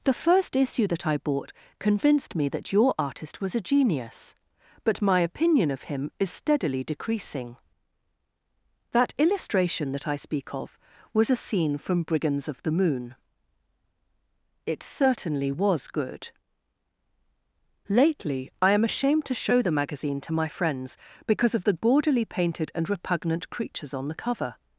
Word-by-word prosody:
The 265 - +4
first 355 +4 +3
issue 255 -5 +3
that 170 -3 -3
I 155 -1 +2
bought 140 -1 -3 0.3
convinced 265 +8 +2
me 145 -3 +1
that - - -6
your 230 +6 +5
artist 145 +2 -5
was 190 -2 -3
a 235 - 0
genius, 190 - 0 0.5
but 220 -1 +1
my 195 -3 +4
opinion 215 - +3
of 135 -1 -5
him 145 0 -5
is 195 -2 +1
steadily 160 - 0
decreasing. 145 - -4 1.4
That 245 +1 +3
illustration 185 - +2
that 140 +2 -6
I 145 - 0
speak 145 -1 -5
of - - -9 0.3
was 220 +1 +4
a 260 - +5
scene 165 -11 +1
from 175 +4 -1
"Brigands 155 -3 -1
of 145 -4 -7
the 160 - -1
Moon." 145 -9 0 1.5
It - - -3
certainly 170 - +1
was 175 0 +1
good. - - -6 1.5
Lately, 200 - +2
I 190 +1 +6
am 205 +2 +4
ashamed 285 +6 +2
to 255 -3 0
show 245 0 +4
the 175 -10 +1
magazine 145 -1 -2
to 165 - -6
my 160 0 0
friends 145 -6 -2 0.3
because 230 +2 +3
of 225 - 0
the 205 -4 +3
gaudily 250 - +3
painted 170 -6 -2
and 165 -1 -2
repugnant 170 -4 -2
creatures 155 - -6
on 135 0 -5
the 155 - -4
cover. 240 +8 -4
175 Hz, 150 wpm, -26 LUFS, 145-235 Hz, 1.5 s, I